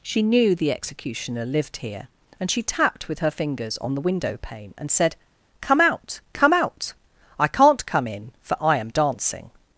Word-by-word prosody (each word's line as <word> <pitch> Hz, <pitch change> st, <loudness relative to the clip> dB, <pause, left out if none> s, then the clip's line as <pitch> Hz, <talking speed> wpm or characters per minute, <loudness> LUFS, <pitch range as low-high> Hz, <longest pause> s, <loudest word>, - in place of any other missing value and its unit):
She 225 Hz, -3 st, -1 dB
knew 220 Hz, -3 st, +4 dB
the 155 Hz, -4 st, 0 dB
executioner 120 Hz, -3 st, -7 dB
lived 145 Hz, +3 st, -3 dB
here, 105 Hz, 0 st, -10 dB, 0.3 s
and 185 Hz, -, -4 dB
she 240 Hz, +5 st, 0 dB
tapped 310 Hz, +7 st, 0 dB
with 155 Hz, -, -6 dB
her 155 Hz, -3 st, +1 dB
fingers 135 Hz, -9 st, -5 dB
on 125 Hz, +3 st, -5 dB
the 140 Hz, -, -4 dB
window 180 Hz, +2 st, -2 dB
pane 105 Hz, -5 st, -14 dB
and 150 Hz, -, -10 dB
said," 165 Hz, +2 st, +3 dB, 0.5 s
Come 275 Hz, +4 st, +4 dB
out! 335 Hz, -, +2 dB
come 285 Hz, +3 st, +5 dB
out! 355 Hz, -, -1 dB, 0.4 s
I -, -, +3 dB
can't 280 Hz, +1 st, +6 dB
come 155 Hz, -7 st, -1 dB
in 105 Hz, +3 st, -11 dB
for -, -, -3 dB
I 155 Hz, -2 st, +4 dB
am 110 Hz, -, -6 dB
dancing! 140 Hz, +3 st, -1 dB
155 Hz, 185 wpm, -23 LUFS, -, 0.5 s, can't